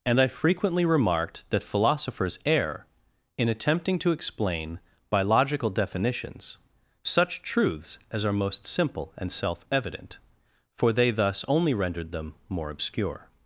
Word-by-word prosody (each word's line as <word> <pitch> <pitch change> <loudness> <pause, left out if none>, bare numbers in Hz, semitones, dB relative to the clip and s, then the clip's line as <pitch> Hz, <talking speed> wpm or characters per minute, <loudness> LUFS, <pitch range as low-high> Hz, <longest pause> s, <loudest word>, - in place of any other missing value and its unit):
And 120 +1 +4
I 130 - +7
frequently 175 +6 +1
remarked 100 - +1
that - - 0
philosophers - - 0
err - - +1 0.5
in 115 - +2
attempting 160 - +1
to 175 0 +2
explain, 85 - -3 0.3
by 100 -2 +3
logical 125 +5 +3
definitions, 105 +3 -3 0.5
such - - +3
truths 80 0 0
as 110 -1 -2
are 105 - +1
most 100 -1 -1
simple - - 0
and 90 - -5
self 85 -2 -1
evident; 135 -1 -3 0.6
for 115 -2 +4
they 120 +2 +5
thus 100 -3 +1
only 155 +1 +3
rendered 85 -6 -3
them 80 -2 -8
more 80 -5 -4
obscure. 75 0 -4
110 Hz, 140 wpm, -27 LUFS, 90-135 Hz, 0.6 s, I